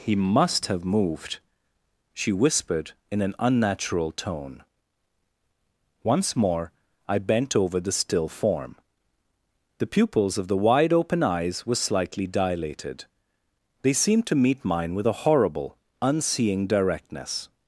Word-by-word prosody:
"He 110 - 0
must 100 - +3
have 95 -5 -3
moved," 95 -3 -2 0.7
she - - -2
whispered 80 -1 +1 0.2
in 105 0 -1
an 95 0 -2
unnatural 100 -9 0
tone. 70 -5 -8 1.4
Once 195 - +1
more 85 -7 0 0.4
I 100 +2 0
bent 110 +7 0
over 90 -1 +2
the 100 +2 -5
still 80 - 0
form. - - -3 1.0
The - - -2
pupils 110 - +1
of 95 - -5
the 100 - 0
wide 120 +11 +4
open 170 +1 +2
eyes 90 - -1
were 120 0 +1
slightly 95 +1 -2
dilated; 90 -6 -4 0.8
they 135 +1 +4
seemed 215 - +4
to 135 - +2
meet 135 +1 +1
mine 85 -1 -2
with 105 +3 -1
a 115 +6 -1
horrible, 155 -1 +2 0.2
unseeing 125 -8 +1
directness. 95 -2 -2
100 Hz, 130 wpm, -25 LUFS, 90-125 Hz, 1.4 s, wide